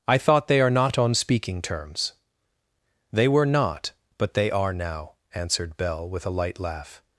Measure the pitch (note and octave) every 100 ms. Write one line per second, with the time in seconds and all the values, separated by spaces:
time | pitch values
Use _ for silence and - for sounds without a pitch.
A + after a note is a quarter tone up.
0 | - C3 - D3+ - C#3 C3 B2+ C3 B2+
1 | A#2+ A#2 - A#2+ - F2+ - E2 D2+ E2
2 | - _ _ _ _ _ _ _ _ _
3 | _ G#2+ B2+ C#3+ C#3+ D3 G#2+ D2+ - _
4 | _ _ G#2 - G#2 G2 F#2+ F2+ E2+ D#2
5 | D2 _ _ F2 F2 - E2+ D#2 F2+ D#2+
6 | F2 F#2 F#2+ F#2 F2 - F2 D#2+ D2+ -
7 | _